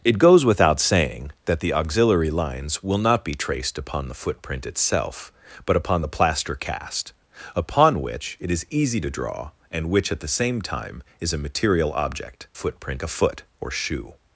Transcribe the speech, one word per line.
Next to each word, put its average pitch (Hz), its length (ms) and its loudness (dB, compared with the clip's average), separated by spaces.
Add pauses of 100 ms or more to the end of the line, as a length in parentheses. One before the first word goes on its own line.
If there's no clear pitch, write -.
It 113 140 2
goes 170 260 10
without 95 360 6
saying 71 520 0 (140)
that 85 140 0
the 85 140 -2
auxiliary 80 580 2
lines 73 500 -4
will 95 160 0
not 113 260 2
be 76 120 -4
traced - 420 -6
upon 67 300 -6
the 64 80 -10
footprint - 500 -8
itself - 640 -4 (340)
but 90 100 2
upon 87 260 0
the 78 80 -2
plaster 78 480 0
cast, - 560 -8 (420)
upon 120 480 4
which 60 380 -8
it 85 100 -6
is 87 200 0
easy 135 320 0
to 73 80 -4
draw 65 420 -6 (200)
and 80 180 -4
which 95 240 2
at 87 80 -6
the - 60 -8
same 123 340 -2
time 57 420 -8 (160)
is 85 140 -4
a 80 40 -2
material 78 560 2
object - 600 -6
footprint - 500 -6
a 76 60 -6
foot - 340 0 (180)
or 64 120 -8
shoe. - 420 -6 (220)